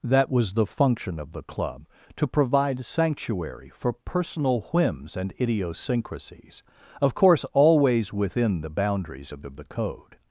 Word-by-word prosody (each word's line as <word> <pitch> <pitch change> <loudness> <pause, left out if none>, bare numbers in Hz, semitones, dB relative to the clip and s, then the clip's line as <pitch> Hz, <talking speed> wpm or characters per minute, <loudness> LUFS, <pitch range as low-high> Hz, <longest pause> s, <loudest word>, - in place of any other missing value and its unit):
That 135 +2 +3
was 120 -7 +1
the 110 0 +2
function 110 - 0
of 75 +1 -10
the - - -10
club - - -6 0.3
to 150 - 0
provide 140 -1 +1
sanctuary 120 - -3
for 120 - -3
personal 135 -2 -2
whims 80 - 0
and 95 +1 -4
idiosyncrasies; 115 - -4 0.4
of 140 -3 +3
course, 175 -7 +5
always 140 -7 +5
within 100 -2 0
the 80 - -7
boundaries 85 -6 -3
of 75 -1 -12
of 70 0 -13
the 75 - -13
code. - - -7
120 Hz, 145 wpm, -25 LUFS, 95-140 Hz, 0.4 s, course